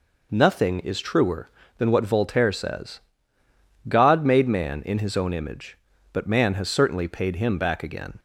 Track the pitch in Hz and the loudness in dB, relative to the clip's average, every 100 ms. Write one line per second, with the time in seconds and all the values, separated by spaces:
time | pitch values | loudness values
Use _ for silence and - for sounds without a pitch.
0 | _ _ _ 107 165 - 92 92 - 92 | _ _ _ 2 2 4 0 0 -4 -6
1 | - - 101 82 - _ _ _ 113 113 | -2 2 2 -2 -10 _ _ _ 2 2
2 | 104 110 101 123 117 95 - - - - | 2 0 2 2 0 0 -6 -8 -12 -18
3 | _ _ _ _ _ _ _ _ 120 113 | _ _ _ _ _ _ _ _ 0 4
4 | 131 160 139 131 127 101 76 73 - 107 | 6 4 4 4 4 0 -2 -6 -4 -2
5 | 104 95 90 85 71 - - - _ _ | -2 -2 -2 -4 -6 -10 -16 -20 _ _
6 | _ - - 113 110 95 92 - 139 90 | _ -8 0 2 2 0 -4 0 0 0
7 | 87 - 95 87 120 92 90 80 78 50 | -6 -4 -4 -2 -2 0 -2 -4 -8 -10
8 | 50 - | -12 -14